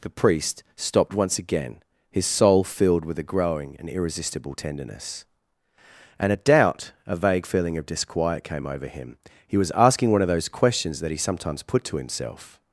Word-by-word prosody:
The - - -10
priest 75 - +1
stopped - - +1
once 100 -4 +1
again, - - -5 0.3
his - - -1
soul 95 -1 +6
filled 90 -4 +1
with 85 0 -6
a 80 - -8
growing 80 -7 -2
and 85 - -13
irresistible 85 -5 -5
tenderness. 70 -2 -9 0.9
And 100 +1 +1
a 100 - +2
doubt, 145 +10 +4
a 90 - -4
vague 90 -1 +1
feeling 85 -3 -1
of 75 - -7
disquiet 85 0 -2
came 70 -2 -7
over 70 -1 -8
him; - - -14 0.3
he - - -3
was 95 -6 +1
asking 125 -1 +5
one 100 -2 +5
of 90 - 0
those 85 -2 0
questions 105 - +1
that 80 -1 -4
he 80 - -5
sometimes 80 -3 -4
put - - 0
to - - -6
himself. 65 -2 -8
85 Hz, 180 wpm, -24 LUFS, 75-95 Hz, 0.9 s, soul